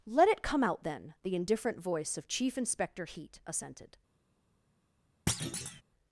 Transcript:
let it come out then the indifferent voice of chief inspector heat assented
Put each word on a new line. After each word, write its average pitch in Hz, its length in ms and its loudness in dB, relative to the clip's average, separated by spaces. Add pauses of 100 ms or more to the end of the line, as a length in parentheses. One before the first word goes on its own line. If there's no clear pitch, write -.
let 277 240 8
it - 120 2
come 285 220 2
out 185 240 2
then 147 400 -8
the 185 120 -2
indifferent 196 440 2
voice 170 380 -2
of 190 100 -10
chief 254 300 0
inspector 190 480 -2
heat - 440 -12
assented - 500 -8 (2250)